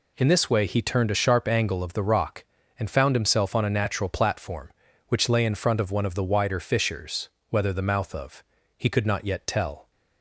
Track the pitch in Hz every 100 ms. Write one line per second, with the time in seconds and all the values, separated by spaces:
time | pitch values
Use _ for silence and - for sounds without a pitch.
0 | _ - 131 175 - 110 101 120 - 123
1 | 113 101 - 120 113 113 110 92 90 -
2 | 98 107 78 - _ _ _ _ 110 135
3 | 139 123 107 110 98 113 104 104 104 -
4 | 95 - 110 - - 82 69 _ _ _
5 | _ 117 - 120 113 104 120 110 95 101
6 | 101 90 92 101 101 92 - 117 - 76
7 | - - - _ _ 110 101 92 95 101
8 | 95 78 67 - _ _ _ _ 120 -
9 | 107 101 101 92 - 110 82 71 _ _
10 | _ _